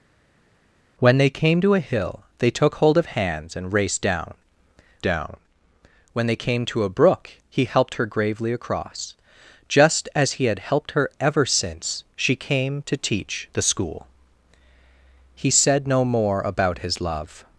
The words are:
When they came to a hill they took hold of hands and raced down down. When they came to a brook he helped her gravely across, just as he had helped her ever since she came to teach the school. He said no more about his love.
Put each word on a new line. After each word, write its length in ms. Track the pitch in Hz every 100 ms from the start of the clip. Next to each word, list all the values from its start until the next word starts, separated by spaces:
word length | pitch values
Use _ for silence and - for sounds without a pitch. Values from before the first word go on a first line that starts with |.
| _ _ _ _ _ _ _ _ _ _
When 180 | 123 135
they 120 | 139
came 320 | - 160 170
to 140 | 196 196
a 120 | 139
hill 360 | 117 90 - _ _
they 100 | 120
took 260 | - 147 -
hold 220 | 156 156
of 100 | 160
hands 480 | - 92 78 78 92
and 160 | 90
raced 300 | 104 98 -
down 320 | 104 85 78 - _ _ _ _ _ _
down. 340 | 98 82 73 - _ _ _ _ _ _ _
When 140 | 120 117
they 100 | 113
came 300 | - 120 120
to 160 | 117
a 60 | 101
brook 420 | 95 170 139 - - _
he 160 | -
helped 300 | 127 135 127
her 100 | -
gravely 480 | 117 - 107 107 113
across, 640 | 120 - 90 - - - - _ - - - _
just 380 | 139 156 - -
as 180 | 151 135
he 120 | -
had 140 | 123 101
helped 320 | - 147 -
her 180 | 151 135 _
ever 280 | 135 147 131
since 560 | - 95 80 - - _
she 200 | - -
came 480 | 127 - 139 135 143
to 140 | - 143
teach 520 | - 101 - - -
the 80 | -
school. 440 | - - 85 80 - _ _ _ _ _ _ _ _ _ _ _ _
He 160 | - 139
said 380 | - 147 143 135
no 180 | 131
more 380 | 127 120 104 98
about 360 | 98 95 92 85
his 220 | 90 -
love. 440 | 87 78 82 - -